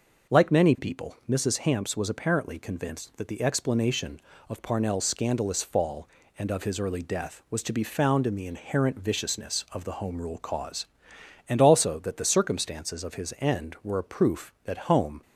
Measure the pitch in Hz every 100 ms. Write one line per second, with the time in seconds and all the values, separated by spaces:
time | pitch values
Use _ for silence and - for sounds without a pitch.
0 | _ _ _ 139 170 156 175 127 90 -
1 | 78 - - 127 131 - 160 120 98 -
2 | 101 107 165 170 - 82 - 90 82 80
3 | - - 107 107 123 - - 117 113 127
4 | 80 67 _ - - 110 - 113 110 98
5 | - - 117 120 101 90 - 98 80 76
6 | - _ _ - 101 98 104 95 98 90
7 | 85 92 82 - _ 113 - 117 110 -
8 | 143 139 123 98 92 85 - 143 135 -
9 | 98 101 107 - 107 - - 98 90 -
10 | 98 87 85 82 - 78 71 - - _
11 | - - - - - 123 139 160 - 78
12 | - - 113 185 190 90 - 78 78 82
13 | 87 - 87 - 139 120 80 - 101 98
14 | - - 147 80 - _ - 92 - 160
15 | 76 73 _